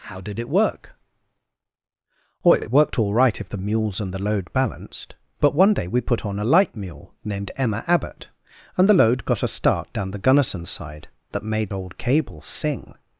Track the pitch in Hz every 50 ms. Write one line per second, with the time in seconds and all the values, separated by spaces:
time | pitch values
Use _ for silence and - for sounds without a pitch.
0 | - - 95 92 90 104 101 104 120 127 143 190 220 175 - - - - - _
1 | _ _ _ _ _ _ _ _ _ _ _ _ _ _ _ _ _ _ _ _
2 | _ _ _ _ _ _ _ _ - 175 - - - 107 117 143 151 - - 123
3 | 110 101 101 117 131 123 - - - - - 95 95 104 107 113 110 107 92 -
4 | 104 95 90 95 101 104 107 101 90 - - 131 135 104 69 76 95 - - -
5 | - _ - _ _ _ _ _ - 143 143 143 185 214 202 135 90 90 104 123
6 | - - 123 110 - 104 98 101 107 117 147 180 202 - - 110 98 90 78 76
7 | 92 - _ _ _ 107 104 98 101 - - - 135 117 104 - - - 175 -
8 | - 71 - _ - - _ _ _ _ - - - - _ - 190 196 208 160
9 | 120 110 127 131 - - 123 - - 113 - - - 143 104 85 82 _ _ 110
10 | 98 95 92 95 98 131 135 147 139 - - 87 85 - - - 85 76 76 76
11 | - - _ _ _ _ - - - 110 110 110 110 95 101 95 92 90 - -
12 | - 117 135 156 - - 90 - - - - - - 151 139 85 - - - _
13 | _ _ _